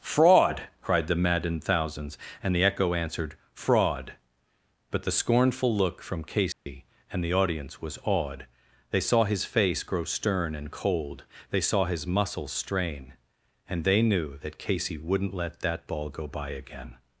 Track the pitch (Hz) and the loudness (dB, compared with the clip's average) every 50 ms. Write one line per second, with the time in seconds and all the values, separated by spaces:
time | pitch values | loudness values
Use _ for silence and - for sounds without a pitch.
0 | - - - 151 156 175 185 160 107 80 73 - - - _ _ - - 90 85 | -8 0 4 6 8 10 10 8 8 4 0 -4 -8 -12 _ _ 0 2 2 2
1 | 80 80 87 85 87 87 87 85 85 85 82 80 - - 92 82 80 78 71 76 | 4 2 2 2 4 2 2 2 0 -2 -4 -2 0 0 2 2 0 -2 -4 -8
2 | 73 73 - - - - - - - 95 90 87 90 98 95 - 98 87 87 85 | -8 -8 -10 -12 -16 -16 -16 -4 -2 0 2 4 4 2 4 2 0 2 2 0
3 | 82 82 - - 80 73 - _ _ _ _ - - - 123 110 98 85 73 67 | -2 -2 -4 -4 -6 -6 -6 _ _ _ _ -6 2 4 4 4 4 2 0 -2
4 | 67 - - _ _ _ _ _ _ _ _ _ _ _ _ _ _ _ - 92 | -8 -12 -14 _ _ _ _ _ _ _ _ _ _ _ _ _ _ _ -6 -2
5 | - 95 - - - - 117 123 127 131 120 - - 123 110 101 95 87 80 - | -2 -2 -2 -2 0 2 4 4 4 2 2 0 0 0 2 2 2 0 0 -6
6 | - - 92 85 80 - - 110 98 87 - _ _ 71 65 67 - _ _ _ | -8 -6 -6 -6 -6 -2 0 0 0 0 -4 _ _ -12 -12 -12 -18 _ _ _
7 | _ _ - 92 87 82 87 95 95 90 82 76 71 69 - - - 78 - - | _ _ -4 -2 0 2 2 2 2 2 0 -4 -6 -10 -10 -8 -8 -8 -8 -6
8 | - 107 101 87 76 69 67 65 - _ _ _ _ _ _ _ _ _ - 98 | -2 0 0 0 0 -2 -6 -10 -14 _ _ _ _ _ _ _ _ _ -2 -2
9 | - - 123 117 110 101 104 92 - - - 113 104 92 82 - - - 95 87 | 2 2 4 4 4 2 0 -2 -4 -2 2 2 2 2 0 -2 -4 -4 -4 -4
10 | 82 - - - - 110 98 92 87 80 78 73 73 73 - - - 104 92 85 | -2 -4 -6 -2 0 0 0 0 0 -2 -4 -6 -8 -10 -10 -4 -2 0 0 0
11 | 76 73 71 67 - _ - - - _ - 98 - - - 101 95 87 90 80 | -2 -6 -10 -12 -16 _ -20 -20 -10 _ -2 -2 0 2 2 2 2 2 0 -4
12 | 71 87 90 101 101 95 - 87 76 71 - - - - 98 95 90 85 76 69 | -2 0 0 0 0 0 -2 -8 -8 -6 -6 -8 -6 -2 -2 -2 -2 -2 -4 -8
13 | 65 65 65 _ _ _ _ _ _ _ _ _ _ - 95 85 80 95 98 107 | -12 -16 -20 _ _ _ _ _ _ _ _ _ _ -6 -4 0 2 4 4 4
14 | 117 113 101 90 78 71 69 69 - 78 - - - - 98 87 - - 85 76 | 4 4 2 2 0 -2 -8 -8 -8 -10 -10 -8 -2 -2 -2 -2 -2 -6 -6 -6
15 | 78 85 95 95 98 95 92 90 85 85 - _ - 85 82 80 _ - - 76 | -2 0 0 0 0 -2 -2 -4 -4 -4 -4 _ -2 -2 -2 -4 _ -6 -4 -4
16 | 76 76 71 - 76 71 65 73 71 69 71 67 67 - - 65 62 64 60 - | -4 -6 -6 -6 -8 -6 -6 -6 -6 -6 -6 -8 -10 -12 -12 -12 -12 -12 -14 -18
17 | _ _ _ _ | _ _ _ _